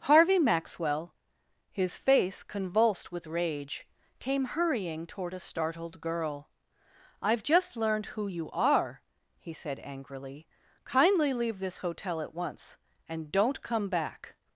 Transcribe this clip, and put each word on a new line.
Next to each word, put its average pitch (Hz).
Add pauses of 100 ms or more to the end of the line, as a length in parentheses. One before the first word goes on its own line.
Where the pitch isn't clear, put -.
Harvey 330
Maxwell, 165 (560)
his -
face 220
convulsed 202
with 170
rage, 156 (300)
came 269
hurrying 214
toward 175
a 185
startled 165
girl. 160 (720)
"I've 214
just 330
learned 214
who 208
you 170
are," 175 (340)
he -
said 143
angrily. 135 (380)
"Kindly 302
leave 233
this 185
hotel 170
at 156
once, 165 (300)
and 160
don't 220
come 208
back!" 160 (200)